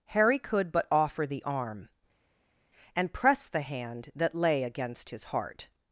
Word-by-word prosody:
Harry 220 +6 +5
could 200 -8 -1
but 170 - +1
offer 155 0 +3
the 140 -2 -7
arm, 125 -8 -5 1.1
and 180 -1 0
press 275 +2 +4
the 160 -3 -2
hand 120 -4 -8
that 165 0 0
lay 165 -6 +2
against 120 -1 -5
his - - -5
heart. - - -6
155 Hz, 150 wpm, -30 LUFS, 125-180 Hz, 1.1 s, Harry